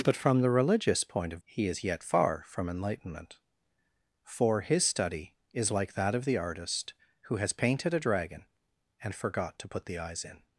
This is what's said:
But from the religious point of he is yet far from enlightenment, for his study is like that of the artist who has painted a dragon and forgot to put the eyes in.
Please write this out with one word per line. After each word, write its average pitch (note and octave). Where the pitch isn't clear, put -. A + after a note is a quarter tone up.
But C3+
from C3
the B2
religious B2+
point E2+
of E2+
he -
is F2+
yet F2+
far D3
from F2+
enlightenment, F2
for A2
his E3+
study F2
is A2
like G2+
that G2
of B2
the C3
artist E2+
who -
has G2
painted C3
a E3
dragon G2
and F#2+
forgot G2
to -
put -
the F2
eyes E2
in. -